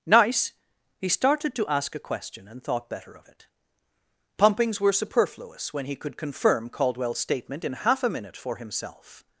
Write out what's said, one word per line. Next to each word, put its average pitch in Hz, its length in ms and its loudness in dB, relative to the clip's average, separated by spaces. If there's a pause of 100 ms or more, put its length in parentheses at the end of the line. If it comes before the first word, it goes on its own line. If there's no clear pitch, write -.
Nice 220 480 4 (440)
he 185 120 -4
started 285 460 2
to 233 120 -2
ask 143 280 -2
a 147 40 -6
question - 480 -8
and 120 160 -16
thought 120 260 -4
better 95 280 -10
of 80 100 -20
it. - 200 -20 (880)
Pumpings 214 420 4
were 202 140 4
superfluous 113 800 -2
when 139 140 -4
he 139 80 -4
could 139 200 -8
confirm 139 540 0
Caldwell's 123 480 0
statement 139 480 -4
in 135 80 -4
half 226 300 0
a 240 60 0
minute 110 280 -6
for 120 200 -4
himself. - 680 -10 (160)